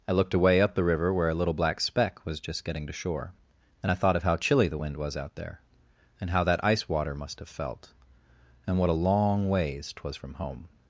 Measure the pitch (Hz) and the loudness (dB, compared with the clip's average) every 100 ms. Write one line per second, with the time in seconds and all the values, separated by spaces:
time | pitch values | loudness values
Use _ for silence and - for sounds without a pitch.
0 | - 92 92 92 92 92 101 98 87 80 | 0 0 2 4 6 6 4 2 2 2
1 | 87 92 82 82 87 78 82 - - - | 0 2 0 0 -2 0 -2 -2 -4 0
2 | 104 - - 78 - 82 - 76 73 76 | -2 -2 -10 -8 -8 -8 -8 -8 -8 -8
3 | 92 76 90 - _ _ _ _ 95 90 | -6 -6 -8 -16 _ _ _ _ -4 2
4 | 98 87 90 85 - 143 87 76 76 73 | 2 2 2 0 2 2 2 0 -6 -6
5 | 73 71 69 - 80 - _ _ _ _ | -6 -6 -10 -10 -12 -14 _ _ _ _
6 | _ _ 92 90 87 87 107 110 - 78 | _ _ -2 2 2 2 2 0 0 -2
7 | 73 73 71 - - - 69 57 - _ | -2 -6 -10 -12 -14 -8 -8 -8 -18 _
8 | _ _ _ - _ _ - 92 87 82 | _ _ _ -20 _ _ -2 2 4 4
9 | 90 101 104 101 98 95 78 69 71 - | 4 4 2 2 2 2 0 -4 -12 -10
10 | 73 71 67 71 73 67 85 _ | -10 -10 -14 -8 -8 -8 -16 _